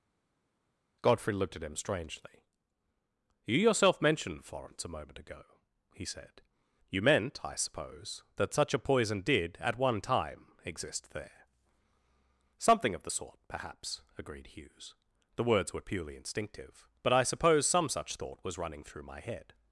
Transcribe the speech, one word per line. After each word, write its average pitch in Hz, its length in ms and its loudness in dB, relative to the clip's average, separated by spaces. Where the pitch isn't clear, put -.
Godfrey 117 320 4
looked 95 220 -2
at 80 80 -10
him 78 140 -10
strangely. - 640 -8
"You 113 120 2
yourself 196 440 6
mentioned 147 420 0
Florence - 400 -14
a 87 60 -10
moment 73 280 -12
ago," - 260 -16
he - 100 -12
said. - 380 -12
"You 95 120 0
meant, 117 440 4
I 71 100 -8
suppose, - 680 -8
that 101 180 0
such - 200 2
a 135 120 -2
poison 107 360 2
did, 92 400 0
at 113 160 -2
one 123 240 0
time, 78 540 -2
exist - 460 -10
there?" - 360 -14
"Something 139 380 4
of 78 80 -12
the - 80 -6
sort, - 280 -8
perhaps," - 560 -10
agreed 73 300 -14
Hughes. - 480 -18
"The 123 80 -2
words 107 280 4
were 82 100 -6
purely 78 340 -6
instinctive, - 720 -10
but 123 100 4
I 127 80 6
suppose 151 460 4
some 170 220 4
such - 260 -6
thought 67 280 -10
was 92 140 -6
running 78 260 -6
through 73 200 -14
my 69 160 -12
head." - 340 -10